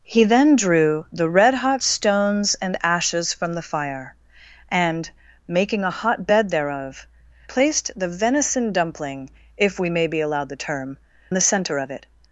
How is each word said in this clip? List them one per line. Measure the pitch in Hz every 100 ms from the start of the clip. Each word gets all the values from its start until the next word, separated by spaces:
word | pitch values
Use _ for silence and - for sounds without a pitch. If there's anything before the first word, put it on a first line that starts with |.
He | - 233
then | 214 240 302
drew | 269 196 165 156 156 -
the | 165 165
red | 175 226
hot | 262 262 269
stones | - - 214 202 202 208 202
and | - 190 185
ashes | 170 175 - 170 170
from | - 170
the | 170
fire, | - 156 143 135 127 _ _ - - - -
and, | 180 170 165 160 _ _ _ -
making | 175 202 220
a | 185
hot | - 220 -
bed | 185 208 208
thereof, | 165 143 139 135 135 - _ - _ -
placed | 254 294 302 -
the | - 180
venison | 175 220 285 277 262 226
dumpling | 180 165 - 143 135 135 - - -
if | 202 185
we | 175
may | 170 165
be | 160
allowed | 151 147 139
the |
term | 139 - 143 135 135 _ _ _
the | 185
centre | 180 202 180 143
of | 135
it. | 135 - _ _